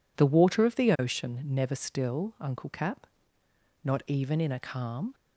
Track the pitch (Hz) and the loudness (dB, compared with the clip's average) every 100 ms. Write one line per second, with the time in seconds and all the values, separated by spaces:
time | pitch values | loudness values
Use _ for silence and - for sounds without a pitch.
0 | _ - 143 156 180 - 226 - 247 160 | _ 2 6 8 6 6 2 4 2 2
1 | 127 - 123 120 147 135 131 139 - - | 0 -4 -6 -6 -4 -2 -2 -4 -6 -4
2 | 127 135 208 _ 139 127 143 - 160 254 | -2 -2 -6 _ -8 -6 -8 -4 -4 -6
3 | - _ _ _ _ _ _ _ 139 131 | -16 _ _ _ _ _ _ _ -4 -4
4 | - 143 135 156 160 127 - 131 120 120 | -2 -4 -2 -2 -2 -4 -8 -8 -8 -6
5 | 220 - _ | -8 -10 _